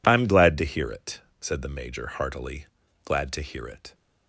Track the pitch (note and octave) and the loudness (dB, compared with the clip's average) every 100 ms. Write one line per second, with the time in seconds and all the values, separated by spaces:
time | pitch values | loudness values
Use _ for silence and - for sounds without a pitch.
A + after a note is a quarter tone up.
0 | A#2 A#2+ A#2+ F#2+ F2 D#2 D#2+ E2 A#1+ G#1+ | 6 4 6 8 8 6 -4 -4 -6 -8
1 | - - _ _ - C#2+ C#2 C2+ B1 A#1+ | -14 -16 _ _ -8 -6 -6 -10 -10 -10
2 | B1 - C2+ C2+ B1+ C#2 - _ _ _ | -12 -6 -6 -6 -10 -12 -16 _ _ _
3 | - C#2+ C#2 D#2 C#2 B1+ A1+ G1+ - _ | -4 -2 -2 -6 -8 -10 -12 -14 -20 _
4 | _ _ | _ _